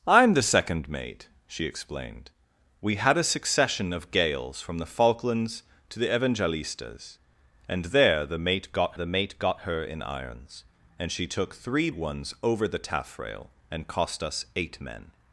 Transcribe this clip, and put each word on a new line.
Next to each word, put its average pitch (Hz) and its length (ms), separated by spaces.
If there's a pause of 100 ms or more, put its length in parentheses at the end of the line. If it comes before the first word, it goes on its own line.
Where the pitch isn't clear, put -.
"I'm 226 260
the 143 80
second 85 480
mate," 64 400 (180)
she - 180
explained. 62 680 (500)
"We 104 140
had 131 220
a 170 60
succession - 720
of 87 180
gales 71 500
from 85 160
the 82 80
Falklands 117 800 (260)
to - 100
the 117 80
Evangelistas, 90 1080 (500)
and 90 180
there 87 400
the 80 140
mate 92 320
got 90 240
the 85 140
mate 95 300
got - 240
her 82 220
in 78 180
irons 62 600 (340)
and 87 140
she 90 160
took 92 260
three 151 400
ones 73 480
over 110 260
the 85 100
taffrail 55 720 (200)
and 80 180
cost - 340
us 78 340
eight 87 260
men. 58 300 (200)